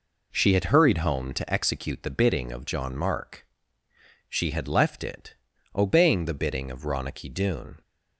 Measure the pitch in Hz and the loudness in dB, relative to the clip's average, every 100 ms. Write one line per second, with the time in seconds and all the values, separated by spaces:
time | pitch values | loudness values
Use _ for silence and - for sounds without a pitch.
0 | _ _ _ - 104 92 - 143 156 82 | _ _ _ 0 4 4 4 4 6 4
1 | 82 67 65 - - 98 - - - 67 | 2 0 -4 -6 -4 -2 -2 -4 -4 -4
2 | - 67 120 73 62 60 65 76 65 65 | -6 2 2 2 -4 -8 -4 -4 -4 -2
3 | 92 80 - - _ _ _ _ _ _ | -2 -2 -6 -20 _ _ _ _ _ _
4 | - _ _ - 82 78 67 87 156 - | -20 _ _ -2 -2 -2 0 2 2 -2
5 | 53 - - _ _ _ _ - 101 160 | -10 -8 -18 _ _ _ _ -2 2 4
6 | 175 98 80 71 78 69 67 64 71 69 | 4 2 0 -2 -2 -2 -6 -6 -2 -2
7 | 65 - - 92 98 78 - - _ _ | -4 -8 -10 -2 -2 -2 -8 -16 _ _
8 | _ | _